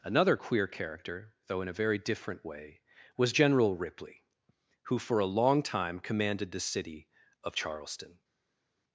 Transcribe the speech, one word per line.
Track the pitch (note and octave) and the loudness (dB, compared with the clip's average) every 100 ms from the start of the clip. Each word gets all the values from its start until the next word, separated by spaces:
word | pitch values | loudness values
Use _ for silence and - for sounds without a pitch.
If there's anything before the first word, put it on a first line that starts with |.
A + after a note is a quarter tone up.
Another | F#2 B2 F#3+ | 2 2 4
queer | C3 - A#2 G2 | 2 0 0 0
character, | - E2+ D#2 - F2+ G#2+ _ - | -4 -10 -8 -10 -10 -12 _ -6
though | F#2+ | -4
in | F2+ | -4
a | |
very | F2 A2 G#2 | -2 0 0
different | G#2+ G#2+ - F2+ | -2 -4 -4 -8
way, | E2 D2+ D2+ D2 _ - - - | -10 -12 -14 -20 _ -20 -14 0
was | B2 | 2
General | A#2+ C#3+ C3+ A2 F2 | 4 6 6 4 2
Ripley, | E2+ - - - _ _ _ _ _ _ | -6 -6 -16 -16 _ _ _ _ _ _
who | - B2 | -4 -4
for | - A2+ | 2 2
a | F#2+ | 4
long | G2+ B2 C#3+ | 4 4 4
time | C#3+ G2+ F2 F2+ | 2 -2 -2 -6
commanded | - G#2+ G#2 G2 G2 | -4 0 0 -2 -4
the | F#2 | -6
city | - G2+ E2 D#2 - _ _ _ | -4 -4 -6 -12 -16 _ _ _
of | E2+ | -6
Charleston. | - E2+ D2+ D2 - D#2 F2 _ _ _ _ _ _ _ | -4 -6 -6 -10 -12 -14 -20 _ _ _ _ _ _ _